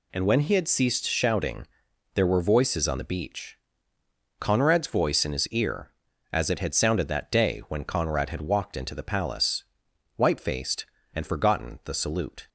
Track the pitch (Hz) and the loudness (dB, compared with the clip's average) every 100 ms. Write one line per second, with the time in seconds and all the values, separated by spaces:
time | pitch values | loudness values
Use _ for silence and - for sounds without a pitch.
0 | _ 95 92 127 151 196 160 - 127 - | _ 0 4 4 4 2 2 2 2 0
1 | - - 120 110 73 53 - _ _ _ | -2 0 2 2 -2 -6 -14 _ _ _
2 | _ - 90 92 87 113 131 82 78 65 | _ 2 4 4 6 4 4 0 -2 -4
3 | - 90 78 - - - _ _ _ _ | -4 -6 -6 -10 -16 -20 _ _ _ _
4 | _ _ _ _ - 107 143 170 - 101 | _ _ _ _ 2 4 4 2 2 0
5 | 80 71 73 71 - 113 92 50 - _ | 2 2 -2 -2 -2 -2 -2 -4 -12 _
6 | _ _ _ - 78 87 87 - 113 110 | _ _ _ -2 0 -2 -2 2 2 2
7 | 76 76 - 117 104 80 - 76 71 90 | 0 -4 0 0 0 -2 -8 -8 -4 -2
8 | 80 73 71 80 76 101 95 65 65 65 | 0 -2 -2 -6 -2 -2 -2 -8 -8 -8
9 | - 101 80 55 - - _ _ _ _ | -6 -4 -4 -2 -4 -4 _ _ _ _
10 | _ - 147 170 - 65 - - - _ | _ 0 0 2 -4 -4 -4 -8 -8 _
11 | _ 78 - 80 104 101 58 55 - 71 | _ -8 -4 0 2 2 -4 -12 -8 -6
12 | 76 85 73 - - | -4 -4 -4 -8 -20